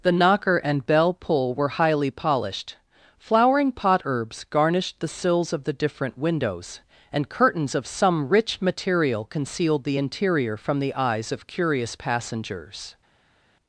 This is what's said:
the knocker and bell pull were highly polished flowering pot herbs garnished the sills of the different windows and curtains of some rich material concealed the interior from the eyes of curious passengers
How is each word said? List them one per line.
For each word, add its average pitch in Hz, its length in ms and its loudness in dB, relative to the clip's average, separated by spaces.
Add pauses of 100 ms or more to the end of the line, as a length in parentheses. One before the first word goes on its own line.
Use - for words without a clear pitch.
the 185 80 4
knocker 180 460 4
and 143 280 0
bell 160 280 4
pull 131 400 0
were 139 240 -2
highly 151 320 2
polished 127 680 -4 (420)
flowering 262 520 2
pot 185 340 2
herbs 120 400 -4
garnished 165 560 0
the 165 80 -4
sills 175 420 0
of 147 140 -6
the 151 80 -2
different 135 440 -4
windows 127 640 -4 (320)
and 143 160 -2
curtains 165 480 0
of 135 100 -2
some 165 440 0
rich 214 320 2
material 165 640 0
concealed 151 580 -2
the 139 140 -2
interior 139 600 -2
from 143 220 -2
the 139 160 -2
eyes 113 380 -2
of - 160 -8
curious 147 480 -2
passengers 110 1040 -6 (720)